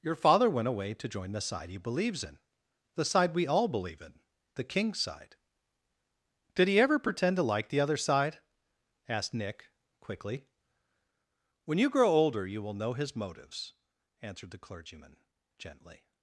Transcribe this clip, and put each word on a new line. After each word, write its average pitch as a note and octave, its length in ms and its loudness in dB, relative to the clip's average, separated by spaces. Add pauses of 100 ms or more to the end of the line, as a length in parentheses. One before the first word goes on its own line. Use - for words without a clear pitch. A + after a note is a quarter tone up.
Your D#3+ 140 -2
father F#3+ 340 6
went B2 180 0
away G#2 280 -2
to - 120 -10
join F#2+ 240 -6
the G#2 100 -4
side E2+ 280 -6
he F#2+ 80 -10
believes C#3+ 460 -4
in, C#2+ 180 -12 (560)
the - 80 -2
side F3+ 320 4
we E3+ 120 2
all F#3 200 4
believe F2+ 340 -4
in D#2 200 -20 (340)
the B2+ 80 -4
King's G#3 380 -2
side." - 340 -8 (1200)
"Did F#3 140 6
he G3 100 6
ever C4+ 200 4
pretend F#3 360 0
to F#3 80 2
like A2 240 0
the C#3+ 140 0
other C#3+ 160 0
side?" C#3+ 420 0 (720)
asked A2 240 -4
Nick, G#2+ 400 -8 (260)
quickly. A2 480 -10 (1160)
"When D#3+ 140 0
you C#4 100 4
grow B3+ 200 4
older D3+ 380 4
you G#2 140 -6
will G#2 140 -6
know A2 180 -2
his C#3 200 -4
motives," - 600 -8 (480)
answered G2 300 -14
the - 140 -18
clergyman, D#2 520 -16 (400)
gently. - 480 -18 (180)